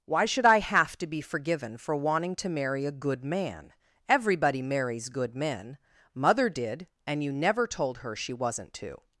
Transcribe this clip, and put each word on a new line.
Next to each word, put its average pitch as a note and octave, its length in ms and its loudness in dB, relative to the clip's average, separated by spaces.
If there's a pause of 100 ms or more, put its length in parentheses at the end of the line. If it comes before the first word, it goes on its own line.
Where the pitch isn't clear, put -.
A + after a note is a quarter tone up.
"Why D#3+ 200 2
should A#3 200 0
I A3 140 10
have F#3 380 2
to F3 100 -4
be D#3 140 -4
forgiven C#3 560 -4
for D3+ 180 -2
wanting D#3+ 420 0
to - 120 -4
marry C#3 360 -2
a C#3+ 60 -2
good C3+ 320 -2
man? C#3 500 -4 (340)
Everybody E3+ 540 4
marries B2+ 480 -2
good B2 260 -4
men. C3 420 -6 (360)
Mother G#3+ 360 4
did, C3+ 380 -6 (180)
and D3 180 -2
you C#3+ 80 -2
never G3+ 360 2
told C3 320 -4
her A2+ 160 -6
she - 180 -6
wasn't A#2 400 -4
to. - 280 -10 (180)